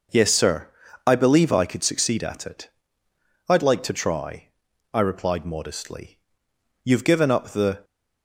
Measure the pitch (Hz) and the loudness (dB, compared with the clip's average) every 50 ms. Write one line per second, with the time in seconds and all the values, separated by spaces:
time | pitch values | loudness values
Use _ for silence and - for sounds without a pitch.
0 | _ _ - 117 107 - - - 120 95 82 76 - _ _ _ _ - - - | _ _ 2 2 4 4 2 2 2 2 0 -2 -8 _ _ _ _ -20 -20 -2
1 | _ 127 127 123 131 127 139 165 170 147 - 92 90 - - 90 - - - - | _ 2 2 4 4 4 6 6 4 4 2 0 0 -2 -4 -6 -6 -6 -4 -4
2 | - - 117 107 80 80 - - - 80 80 - - _ _ _ _ _ _ _ | -4 -4 -4 -4 -6 -8 -10 -10 -14 -16 -16 -16 -20 _ _ _ _ _ _ _
3 | _ _ _ _ _ _ _ _ _ - 180 175 147 139 127 - - - 101 - | _ _ _ _ _ _ _ _ _ 0 0 2 4 2 0 0 -2 -8 -8 -4
4 | - 98 82 73 69 73 - - _ _ _ _ _ _ _ _ _ _ - 113 | -4 -4 -4 -4 -6 -10 -14 -16 _ _ _ _ _ _ _ _ _ _ -2 -2
5 | 104 95 92 - - 90 90 87 76 85 80 78 76 76 - - - - - - | 0 0 -2 -4 -4 -4 -4 -4 -6 -8 -8 -8 -10 -10 -14 -14 -14 -14 -16 -16
6 | - - _ _ _ _ _ _ _ _ _ _ _ _ _ _ _ 127 127 117 | -16 -18 _ _ _ _ _ _ _ _ _ _ _ _ _ _ _ 0 0 2
7 | 123 - 170 160 156 135 123 - - - - 104 101 98 95 98 _ _ _ _ | 4 2 2 2 4 2 2 0 -2 -4 -4 -2 0 0 -2 -4 _ _ _ _
8 | _ _ _ _ | _ _ _ _